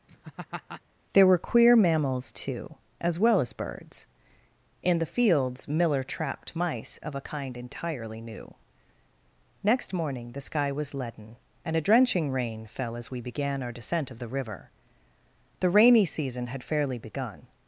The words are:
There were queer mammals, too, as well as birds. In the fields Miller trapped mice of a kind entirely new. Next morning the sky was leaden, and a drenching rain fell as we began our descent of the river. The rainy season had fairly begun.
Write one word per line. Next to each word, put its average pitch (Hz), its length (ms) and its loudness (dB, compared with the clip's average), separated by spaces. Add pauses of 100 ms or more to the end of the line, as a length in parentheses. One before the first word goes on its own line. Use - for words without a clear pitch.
(1120)
There 196 140 8
were 185 120 6
queer 240 360 6
mammals, 156 560 2
too, - 440 -6 (260)
as 170 180 0
well 208 220 4
as 123 100 -2
birds. - 540 -8 (800)
In 175 160 2
the 160 80 0
fields 143 600 2
Miller 151 360 2
trapped - 520 -8
mice 151 460 -4
of 143 140 -6
a 139 60 -4
kind 135 360 -8
entirely 123 640 -6
new. 98 320 -10 (1080)
Next 220 300 0
morning 135 400 -4
the 139 80 -6
sky 143 300 -2
was 143 220 -4
leaden, 117 440 -8 (280)
and 160 100 -2
a 165 60 2
drenching 190 500 4
rain 113 360 -4
fell 117 280 -6
as 120 140 -6
we 123 120 -4
began 139 420 -2
our 120 80 -4
descent 135 400 -4
of 117 80 -12
the 120 80 -6
river. 113 420 -6 (920)
The 180 100 2
rainy 220 340 6
season 127 420 -2
had 123 160 -8
fairly 139 360 -2
begun. 110 500 -8 (200)